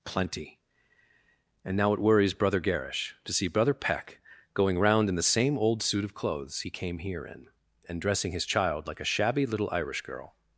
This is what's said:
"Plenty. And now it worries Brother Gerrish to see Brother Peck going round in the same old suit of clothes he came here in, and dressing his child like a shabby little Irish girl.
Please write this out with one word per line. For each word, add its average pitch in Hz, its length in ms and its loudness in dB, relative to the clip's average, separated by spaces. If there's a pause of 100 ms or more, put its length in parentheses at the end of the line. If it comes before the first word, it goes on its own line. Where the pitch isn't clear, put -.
"Plenty. - 560 -6 (1040)
And 95 140 -2
now 104 160 4
it 104 60 0
worries 101 340 6
Brother 98 260 2
Gerrish 80 540 -4 (100)
to - 100 -8
see 98 140 0
Brother 117 280 2
Peck - 440 -4 (340)
going 95 260 2
round 107 300 6
in 92 60 0
the 85 80 0
same 135 340 2
old 110 260 2
suit 101 200 0
of 104 120 -8
clothes 73 460 -4
he - 120 -8
came 87 280 -6
here 82 280 -6
in, 64 220 -16 (400)
and 87 140 -6
dressing 95 300 0
his 87 140 -4
child 80 420 -2
like 78 120 -8
a 85 120 -4
shabby 131 360 0
little 107 260 -2
Irish 78 300 -4
girl. 65 340 -12 (220)